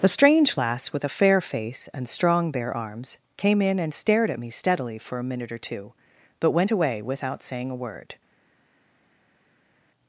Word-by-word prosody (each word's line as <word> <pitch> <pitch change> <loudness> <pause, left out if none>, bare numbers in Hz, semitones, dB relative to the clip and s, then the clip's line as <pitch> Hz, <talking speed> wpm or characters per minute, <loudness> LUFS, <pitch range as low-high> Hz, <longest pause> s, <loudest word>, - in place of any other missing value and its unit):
The 190 - +6
strange 285 - +8
lass 120 +2 0
with 145 - -5
a 145 - -2
fair 195 +5 +4
face 115 -5 -5
and 125 -3 -7
strong 170 -1 +2
bare 125 -5 -5
arms 115 +2 -3 0.2
came 205 0 +2
in 195 -1 +1
and 160 -4 -3
stared 220 +7 +2
at - - -7
me 120 0 -10
steadily 125 -6 -1
for 125 - -9
a 125 - -6
minute 125 -2 -7
or 115 - -7
two, 100 -3 -7 0.5
but 165 - +3
went 180 +6 +1
away 160 - 0
without 130 +3 -6
saying 125 0 -5
a 130 - -7
word. 125 -4 -11
130 Hz, 180 wpm, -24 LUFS, 120-185 Hz, 0.5 s, strange